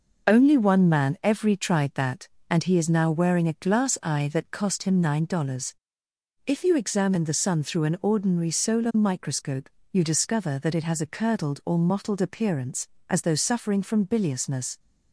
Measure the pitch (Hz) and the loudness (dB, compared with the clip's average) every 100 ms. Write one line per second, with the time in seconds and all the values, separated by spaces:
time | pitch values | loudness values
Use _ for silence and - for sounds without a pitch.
0 | _ _ - 226 277 294 202 190 180 156 | _ _ 4 6 6 6 4 4 6 4
1 | 139 - 202 220 214 196 - 165 143 - | 2 0 -2 0 0 -2 0 0 0 -2
2 | 131 127 - - _ 170 170 180 160 165 | -4 -4 -14 -20 _ -2 2 0 2 2
3 | 160 156 175 180 165 156 185 220 262 - | 2 2 2 2 0 -2 0 0 0 -2
4 | 175 147 143 160 - - 202 - 190 190 | -2 -2 0 -4 -6 -6 -4 -2 0 0
5 | 165 147 160 180 135 127 - _ _ _ | 2 0 -2 -4 -4 -6 -10 _ _ _
6 | _ _ _ _ - 285 359 320 190 202 | _ _ _ _ -6 -2 2 2 0 0
7 | 196 185 160 147 202 165 143 175 151 170 | 0 0 0 -2 0 0 0 -2 0 0
8 | 202 214 190 175 165 - - 226 233 220 | 0 0 0 0 -2 -2 -2 0 0 0
9 | 208 185 - - - 135 - _ _ 190 | 0 0 -4 -6 -6 -6 -8 _ _ 0
10 | 156 156 - 226 170 139 160 165 165 156 | 2 0 0 -2 -2 -2 -2 -2 -2 -4
11 | 151 - 226 220 147 143 - 170 170 196 | -4 -2 -2 0 -2 -4 -2 0 2 0
12 | - 196 180 - 220 151 127 - - - | -2 -2 -2 -2 -2 -2 -4 -8 -12 -16
13 | - 180 175 151 - 240 - 196 185 220 | -4 -2 0 -2 0 -2 0 -2 0 -2
14 | 190 233 180 131 - 131 123 - _ _ | 0 0 0 -2 -4 -4 -6 -12 _ _
15 | _ | _